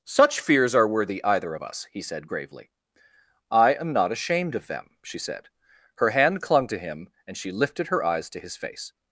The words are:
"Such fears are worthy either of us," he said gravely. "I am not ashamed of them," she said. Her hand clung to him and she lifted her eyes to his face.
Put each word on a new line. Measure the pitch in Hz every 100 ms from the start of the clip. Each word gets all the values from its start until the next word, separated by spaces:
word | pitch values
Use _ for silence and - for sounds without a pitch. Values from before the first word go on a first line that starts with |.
"Such | - - 285 -
fears | - 139 123
are | 120 110
worthy | 110 101 95
either | 104 98 87
of | 78
us," | 69 - -
he | 101
said | - 80 76
gravely. | 82 69 65 - _ _ _ _ _ _ _ _
"I | 117 117
am | 143 165
not | 123 90
ashamed | 117 - 175 180 107
of | -
them," | 69 - _
she | - 87
said. | - 69 _ _ _ _ _ -
Her | 113
hand | 131 147 190
clung | - 147 123
to | 98
him | 87 76 90 _ -
and | 92
she | 95
lifted | 95 139 - 165
her | 185
eyes | 82 82 -
to | 85
his | 85 -
face. | - - - _ _